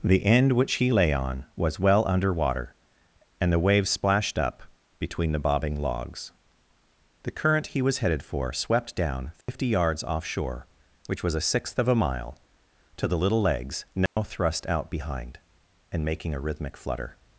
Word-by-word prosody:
The 95 +1 +4
end 125 +5 +7
which 125 +2 +3
he 125 0 +2
lay 95 -10 +5
on 65 -1 -3
was 80 -1 -1
well 100 +3 +5
under 95 0 +2
water, 65 -7 -1 0.7
and 90 -1 +3
the 85 - +4
waves 100 +2 +4
splashed 100 +1 +2
up - - -1 0.4
between 80 -2 -2
the 75 - -2
bobbing 75 +1 +1
logs. 65 -4 -5 0.9
The - - -5
current 155 0 +2
he 135 - -2
was 135 0 +2
headed 80 -5 0
for 65 -3 -4
swept 120 +1 0
down 70 -5 -3
fifty 130 +1 -6
yards 85 -9 +2
offshore, 75 -6 -4 0.4
which - - -4
was 85 -3 0
a 80 - -1
sixth - - 0
of 125 +1 +3
a 125 - +5
mile 65 - -1 0.6
to - - -1
the 90 - 0
little 100 +6 +2
legs 70 -8 -1
now 95 +3 0
thrust 80 -5 -2
out - - -1
behind 70 -6 -7 0.5
and 80 -3 -2
making 80 0 -3
a 70 - -4
rhythmic 75 +2 -6
flutter. - - -7
85 Hz, 175 wpm, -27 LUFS, 75-100 Hz, 0.9 s, end